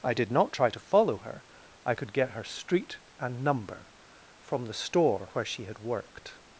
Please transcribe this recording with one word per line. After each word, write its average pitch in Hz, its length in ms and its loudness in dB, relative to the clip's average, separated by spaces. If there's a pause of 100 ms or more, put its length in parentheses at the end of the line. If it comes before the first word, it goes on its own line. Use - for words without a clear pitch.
I 123 120 2
did 110 160 2
not 156 200 4
try 123 200 2
to 107 80 -12
follow 190 420 4
her. - 240 -12 (420)
I 123 100 2
could 113 200 -4
get 127 200 2
her 110 120 -8
street - 540 -2 (200)
and 123 240 -6
number 123 460 -2 (540)
from 123 240 -4
the 107 80 -8
store 117 580 2
where - 140 -2
she - 180 -8
had 104 140 -10
worked. 107 560 -6 (260)